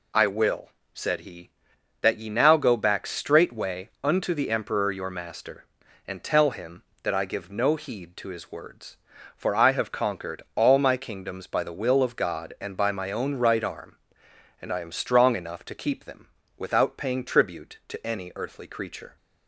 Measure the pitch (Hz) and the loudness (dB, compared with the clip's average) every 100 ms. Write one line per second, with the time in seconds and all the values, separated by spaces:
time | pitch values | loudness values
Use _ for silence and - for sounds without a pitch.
0 | _ 110 104 104 107 85 - _ _ - | _ 2 2 4 2 2 -8 _ _ -6
1 | 101 87 90 87 85 _ _ _ _ _ | -4 -4 -6 -14 -16 _ _ _ _ _
2 | 110 107 110 107 143 156 131 120 104 101 | 2 2 -4 4 6 6 4 4 2 0
3 | - - - 151 175 113 98 90 95 _ | -4 -10 0 2 2 -2 -4 -4 -10 _
4 | 139 185 185 156 139 113 104 107 101 95 | -2 0 -2 -4 -2 -4 -2 0 0 -2
5 | 95 90 85 - - 80 _ _ _ _ | -6 -6 -10 -12 -14 -16 _ _ _ _
6 | - 98 - 151 147 104 85 85 _ _ | -12 -10 0 4 4 0 -12 -14 _ _
7 | 107 98 98 101 90 101 131 151 - 107 | -2 0 -2 -4 -6 0 0 0 -4 -10
8 | 87 - 98 87 - 85 - - - - | -10 -12 -10 -10 -10 -12 -12 -16 -20 -20
9 | _ - - _ 110 104 123 135 113 - | _ -20 -20 _ 0 6 4 4 -2 -2
10 | 110 98 85 80 - - 117 139 139 127 | -2 -2 -8 -10 -6 4 6 6 4 2
11 | - 98 92 92 90 90 85 87 117 135 | -4 -8 -6 -8 -4 -2 -2 -2 2 2
12 | 127 - 92 82 82 - 101 95 101 98 | 2 0 -2 -2 -8 -10 -10 -2 0 0
13 | 95 107 139 139 120 117 104 82 - _ | -4 -2 -2 2 2 2 0 -6 -16 _
14 | _ _ _ - _ _ - 90 82 - | _ _ _ -20 _ _ -6 -6 -6 -8
15 | - 123 127 107 85 87 - - 147 131 | 2 6 6 4 -4 -10 -12 -6 -4 -4
16 | - - - _ _ _ 92 117 131 - | -8 -16 -20 _ _ _ 0 2 2 0
17 | 139 127 123 147 98 82 76 - _ - | -4 -4 2 2 2 -4 -14 -20 _ -8
18 | 113 107 90 - 90 - 87 - 92 - | -6 -6 -8 -8 -10 -10 -14 -10 -8 -10
19 | - _ _ _ | -16 _ _ _